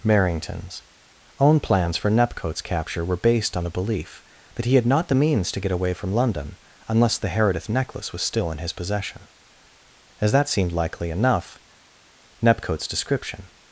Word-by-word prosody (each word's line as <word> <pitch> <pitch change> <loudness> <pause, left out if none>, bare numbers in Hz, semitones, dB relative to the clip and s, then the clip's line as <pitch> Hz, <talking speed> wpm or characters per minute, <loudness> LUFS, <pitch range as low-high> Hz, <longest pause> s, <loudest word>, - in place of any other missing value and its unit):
Merrington's 95 -7 0 0.6
own 150 +3 +7
plans 90 - +1
for 105 - 0
Nepcote's 110 -7 +1
capture 85 0 -4
were 90 0 -1
based 115 +2 +2
on 90 -1 -2
the 85 - -4
belief 95 +4 -5 0.3
that 120 - -4
he 130 +2 +4
had 120 -3 +5
not 140 +7 +3
the 135 - +2
means 135 - +3
to - - -4
get 95 0 -3
away 90 0 0
from 95 +1 -5
London 105 - -1 0.3
unless 115 +1 +4
the - - -3
Heredith 105 -2 0
necklace 130 +4 -3
was - - -6
still 85 - 0
in 80 - -7
his 85 +2 -4
possession. 100 +4 -5 1.0
As 105 0 +3
that 140 +1 +4
seemed 95 -11 +1
likely 85 0 -3
enough, 100 +2 0 0.8
Nepcote's 115 -9 +2
description - - -2
100 Hz, 165 wpm, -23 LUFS, 85-120 Hz, 1.0 s, own